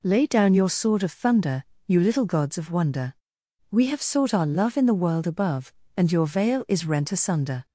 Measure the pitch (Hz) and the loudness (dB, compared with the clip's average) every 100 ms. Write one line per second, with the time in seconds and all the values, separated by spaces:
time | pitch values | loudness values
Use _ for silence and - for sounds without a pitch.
0 | 190 202 294 226 202 190 190 - 220 214 | 0 0 2 2 4 4 2 0 0 0
1 | 185 - 247 233 160 131 - - - 175 | -2 -4 0 2 0 -4 -8 -20 0 2
2 | 185 277 208 160 147 175 160 170 160 135 | 2 0 0 0 -2 -6 -4 -2 -2 -2
3 | 127 - _ _ _ _ _ 214 254 285 | -6 -10 _ _ _ _ _ 0 0 0
4 | - 285 269 196 151 160 226 285 254 196 | -2 0 0 0 0 0 0 2 2 2
5 | 175 165 170 165 190 135 131 _ - - | 0 0 -2 -2 -2 -2 -8 _ -10 0
6 | 170 170 160 190 220 262 - 185 165 147 | 2 2 0 0 0 -2 -2 -4 0 -2
7 | 147 190 - 165 139 127 - | -2 -2 0 -2 -2 -6 -8